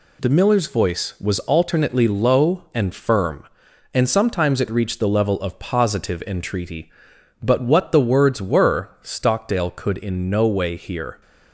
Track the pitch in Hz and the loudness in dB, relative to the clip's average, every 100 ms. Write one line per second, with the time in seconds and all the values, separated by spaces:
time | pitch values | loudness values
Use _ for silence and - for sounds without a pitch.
0 | _ _ 123 151 202 208 156 120 98 85 | _ _ 0 4 4 2 0 0 0 0
1 | - - 101 98 - 156 175 160 151 127 | -8 -6 -2 -2 0 0 2 0 0 2
2 | 113 101 117 131 156 185 _ 117 98 - | 0 2 2 2 2 -2 _ -4 -4 -4
3 | - 110 85 69 - _ _ _ _ 131 | 0 0 0 -6 -18 _ _ _ _ -2
4 | 127 196 233 202 147 131 123 117 110 - | 2 2 0 0 0 0 0 0 -2 -2
5 | 104 104 101 98 95 - - 123 117 101 | 0 2 0 -2 -4 -10 -4 0 0 -2
6 | - 85 - 92 - 92 87 82 - _ | -6 -8 -6 -6 -6 -8 -6 -12 -14 _
7 | - _ _ _ - 120 120 160 - 156 | -20 _ _ _ 0 0 4 0 4 2
8 | 120 131 143 127 95 151 143 78 95 _ | 4 4 2 0 0 2 2 0 -6 _
9 | - - 123 110 - 92 90 - - 92 | -16 -2 0 0 -2 -2 -2 -4 -4 -4
10 | 101 92 92 104 113 98 87 85 - 85 | -4 -4 -2 2 2 0 -2 -6 -8 -8
11 | 67 - _ _ _ | -8 -12 _ _ _